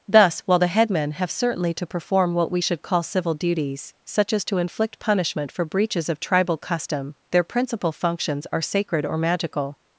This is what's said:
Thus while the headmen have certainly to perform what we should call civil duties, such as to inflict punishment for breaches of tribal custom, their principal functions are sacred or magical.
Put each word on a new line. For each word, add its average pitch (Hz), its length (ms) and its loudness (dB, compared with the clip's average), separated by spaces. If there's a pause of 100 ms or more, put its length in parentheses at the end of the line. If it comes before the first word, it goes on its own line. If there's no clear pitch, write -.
Thus 202 340 6
while 180 180 4
the 180 80 4
headmen 175 440 2
have 175 200 -4
certainly 175 440 -2
to 180 100 -6
perform 180 480 0
what 170 180 2
we 180 100 0
should 175 220 -2
call 175 200 0
civil 170 320 -2
duties, 156 600 -2 (100)
such - 300 0
as 208 120 -2
to 190 120 -2
inflict 180 420 -2
punishment 175 520 -2
for 170 140 -2
breaches 185 440 -2
of 151 100 -2
tribal 175 380 0
custom, 143 580 -6 (160)
their 175 120 4
principal 233 480 -2
functions 160 600 -2
are 160 100 -2
sacred 165 440 -2
or 156 120 -2
magical. 160 640 -2 (180)